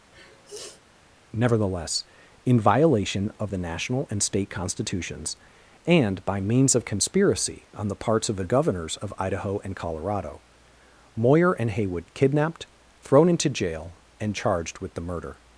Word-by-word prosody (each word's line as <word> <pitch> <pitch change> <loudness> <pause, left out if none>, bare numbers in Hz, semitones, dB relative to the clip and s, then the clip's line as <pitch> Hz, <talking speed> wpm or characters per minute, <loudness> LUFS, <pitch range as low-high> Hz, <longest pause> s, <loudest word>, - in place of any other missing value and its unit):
Nevertheless, 110 -8 0 0.4
in 125 -2 +5
violation 110 - +3
of 105 -2 -5
the 100 - -5
national 90 - -4
and 105 -1 -1
state 100 -1 0
constitutions, - - -5 0.5
and 140 - +3
by 95 +1 -2
means 125 +6 +5
of 120 - +1
conspiracy 150 - +1
on 105 - -6
the 100 - -4
parts 110 +3 0
of 115 - -2
the 95 - -4
governors 95 - 0
of 105 -2 -10
Idaho 100 +1 -3
and 95 -2 -9
Colorado, 90 +5 -6 0.7
Moyer 150 +10 +5
and 115 0 -2
Haywood 95 -5 -5
kidnapped, 150 +4 +1 0.3
thrown 150 +5 +7
into 165 -2 +3
jail, 85 - -5 0.2
and 105 -2 -4
charged 85 -3 -2
with - - -11
the - - -7
murder. 85 -1 -9
105 Hz, 140 wpm, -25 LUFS, 95-125 Hz, 0.7 s, thrown